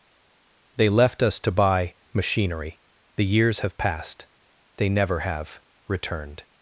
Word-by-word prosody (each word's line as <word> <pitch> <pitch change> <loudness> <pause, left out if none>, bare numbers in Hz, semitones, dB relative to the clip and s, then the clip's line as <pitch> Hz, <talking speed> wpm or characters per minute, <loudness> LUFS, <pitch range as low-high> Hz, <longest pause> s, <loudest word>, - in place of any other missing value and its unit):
They 110 -1 +5
left 120 +4 +4
us - - +4
to - - +1
buy 95 -2 +2 0.2
machinery; 80 -7 -1 0.4
the 105 - +2
years 110 +2 +4
have 95 -5 -4
passed; - - -3 0.5
they 100 - +1
never 95 -4 +1
have 80 -4 -6 0.3
returned. 75 -1 -6
95 Hz, 125 wpm, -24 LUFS, 85-105 Hz, 0.5 s, They